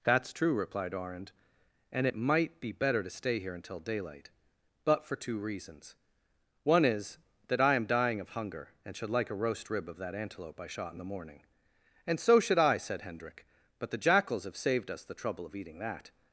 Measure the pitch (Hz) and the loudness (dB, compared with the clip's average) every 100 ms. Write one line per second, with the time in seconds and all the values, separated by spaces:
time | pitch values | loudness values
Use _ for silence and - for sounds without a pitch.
0 | - 123 - - 165 120 90 101 92 92 | 6 4 2 -2 0 2 -2 -4 -4 -4
1 | 90 90 98 _ _ _ _ _ _ 127 | -6 -8 -12 _ _ _ _ _ _ -2
2 | 131 107 127 160 - _ 117 98 139 117 | 0 0 2 2 0 _ -10 -2 0 0
3 | 90 - 131 117 95 90 - 90 87 107 | -2 -6 -2 -2 -4 -10 -10 -10 -6 -6
4 | 85 71 - _ _ _ _ _ - 151 | -6 -12 -20 _ _ _ _ _ 2 2
5 | - 131 - 110 107 98 - 76 - - | 0 -8 -4 -4 -4 -6 -10 -18 -20 -20
6 | _ _ _ _ _ _ 147 170 139 107 | _ _ _ _ _ _ 4 6 6 2
7 | 101 - _ _ - 123 135 135 107 120 | -4 -14 _ _ -4 4 4 4 2 2
8 | 123 107 90 117 107 82 - _ 98 95 | 2 0 -6 -6 -6 -8 -12 _ -12 -8
9 | 107 120 110 98 113 104 - 107 85 85 | -2 0 0 -2 -2 -2 -4 -4 -4 -8
10 | 92 98 107 - 82 78 87 - 87 78 | -6 -6 -8 -8 -12 -10 -10 -8 -8 -8
11 | 90 98 80 73 _ _ _ _ _ _ | -8 -8 -10 -16 _ _ _ _ _ _
12 | - 165 - 233 - 175 151 104 - 95 | -4 0 8 8 8 6 6 4 -2 -6
13 | 92 82 80 - - _ _ _ - 113 | -6 -12 -14 -16 -20 _ _ _ -6 0
14 | 156 196 196 110 92 - - 127 - 92 | 4 4 2 -4 -4 -2 0 0 -2 -12
15 | - 92 117 90 85 101 82 80 110 85 | -10 -6 -6 -6 -8 -10 -10 -8 -8 -8
16 | - _ _ | -14 _ _